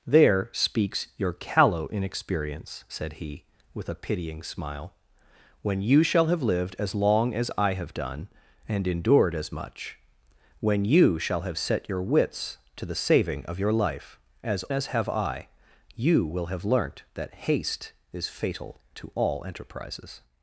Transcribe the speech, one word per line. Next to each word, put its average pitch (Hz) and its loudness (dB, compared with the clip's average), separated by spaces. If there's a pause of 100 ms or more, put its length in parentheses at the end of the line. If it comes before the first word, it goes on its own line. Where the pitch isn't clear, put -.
"There 117 6
speaks - -2 (100)
your 90 -2
callow 90 2
inexperience," 80 -4
said 78 -8
he, 76 -10 (300)
with 107 -6
a 85 -4
pitying 80 -4
smile. 73 -8 (680)
"When 98 0
you 131 6
shall 165 4
have 165 0
lived 95 0
as 101 -4
long 107 2
as 120 -2
I 101 0
have 92 -6
done, 69 -6 (400)
and 101 0
endured 90 4
as 76 -4
much; - -10 (600)
when 104 2
you 117 6
shall 87 -2
have 90 -6
set - -2
your 92 -2
wits 117 0 (200)
to - -8
the 78 -6
saving 85 2
of 87 -6
your 104 2
life 92 -2 (240)
as 104 -2
as 139 -2
have 110 0
I 82 -4 (480)
you 120 2
will 85 -2
have 90 -6
learnt 107 0 (100)
that - -8
haste - -4 (180)
is 87 -8
fatal - -6 (160)
to - -12
all 85 -2
enterprises. - -12 (220)